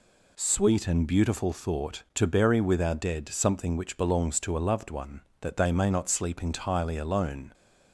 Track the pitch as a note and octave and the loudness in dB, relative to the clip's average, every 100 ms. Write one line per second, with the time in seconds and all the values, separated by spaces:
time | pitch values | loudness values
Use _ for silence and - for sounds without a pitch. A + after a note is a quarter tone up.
0 | _ _ _ - - - G#2 A2 - E2+ | _ _ _ -8 -2 2 4 4 2 2
1 | D#2+ F#2 G#2+ G#2 F#2 - - D2+ D2+ - | 4 4 2 2 -2 -4 -4 -4 -4 -8
2 | - - F#2+ F#2+ A2 A#2 F#2+ F2 E2+ D#2 | -12 -2 2 4 4 4 4 2 2 0
3 | F#2 D#2+ C#2+ - G#2+ F#2+ F2 E2 - - | -2 -4 -6 0 0 0 -2 -2 -4 -2
4 | F2+ F2 E2 - - E2 F2 A2 - D2+ | 0 2 0 -2 -4 -2 0 -2 -4 -10
5 | C#2 C#2+ _ _ E2+ - F2+ F2 G2 F#2 | -10 -14 _ _ -8 0 2 4 4 2
6 | - - F2 F2 E2+ - - F2+ E2 D#2 | 0 -2 -2 -4 -4 -4 -2 -2 -2 -4
7 | D#2 G2 E2 C#2 C2 _ _ _ _ | -2 -2 -2 -6 -12 _ _ _ _